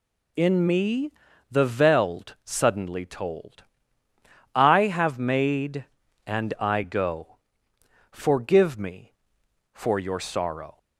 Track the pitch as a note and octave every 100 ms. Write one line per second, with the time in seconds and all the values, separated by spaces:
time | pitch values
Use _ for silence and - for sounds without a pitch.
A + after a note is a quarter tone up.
0 | _ _ _ - F3 F#3 F3 F3+ G3+ A#3+
1 | D4 _ _ _ _ C3+ C3 A#2 D#3 C#3+
2 | F#2 F2 - - - - B2+ G2+ F#2 F2+
3 | F2+ - F#2 D#2+ - - _ _ _ _
4 | _ _ _ - _ C3 C#3 F3 G#3+ E3+
5 | E3 B2 B2 C3 C#3 C#3 C#3+ C#3+ - _
6 | _ _ - G#2+ A2 - G#2 G#2 F#2+ G#2
7 | F#2 D#2+ - _ _ _ _ _ _ _
8 | _ - D#3 C3+ A2+ F#3+ F3+ A#2 F#2+ F#2
9 | G#2+ _ _ _ _ _ _ - A#2 G2+
10 | F#2+ F#2 - G2 F2 D#2+ D2+ _ _